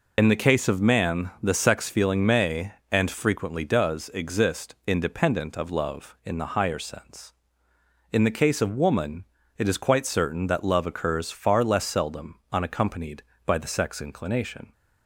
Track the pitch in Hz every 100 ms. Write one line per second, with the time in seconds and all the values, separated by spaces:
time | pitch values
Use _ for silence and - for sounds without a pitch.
0 | _ - 110 107 139 131 - 95 107 123
1 | 87 85 92 - 101 92 - 104 - -
2 | 98 95 101 117 92 80 101 - _ 98
3 | 95 - 110 95 85 82 78 120 90 78
4 | - 95 80 92 104 78 - - - 90
5 | 80 - 165 98 78 - 85 85 71 71
6 | - - - 85 - 104 95 76 - -
7 | - - - _ _ _ _ _ _ _
8 | _ 113 110 110 151 143 101 113 180 117
9 | 76 82 - _ _ - 101 95 - 135
10 | 135 - 80 82 92 90 98 90 85 -
11 | 85 80 82 - 104 104 120 101 - 98
12 | 78 80 78 - _ 95 90 - 107 87
13 | 80 73 _ _ - 85 76 - 82 -
14 | 73 - 87 123 - - - _ _ _